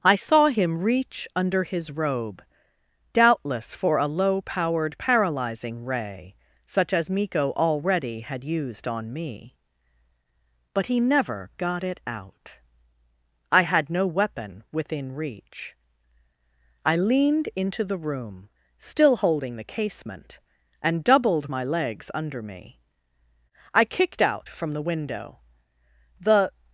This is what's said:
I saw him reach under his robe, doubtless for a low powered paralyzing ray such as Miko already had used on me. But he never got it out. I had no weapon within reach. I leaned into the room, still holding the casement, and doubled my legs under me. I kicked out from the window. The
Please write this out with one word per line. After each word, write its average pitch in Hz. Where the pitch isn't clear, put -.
I 196
saw 302
him 180
reach 240
under 185
his 170
robe, 131
doubtless 214
for 160
a 143
low 190
powered 165
paralyzing 123
ray 107
such -
as 170
Miko 185
already 151
had 127
used 143
on 113
me. 135
But 190
he 247
never 240
got 180
it 185
out. 104
I 175
had 156
no 180
weapon 143
within 147
reach. -
I 165
leaned 277
into 190
the 190
room, 120
still 285
holding 143
the 113
casement, -
and 165
doubled 220
my 131
legs 131
under 143
me. 98
I 220
kicked -
out 117
from -
the 151
window. 139
The 202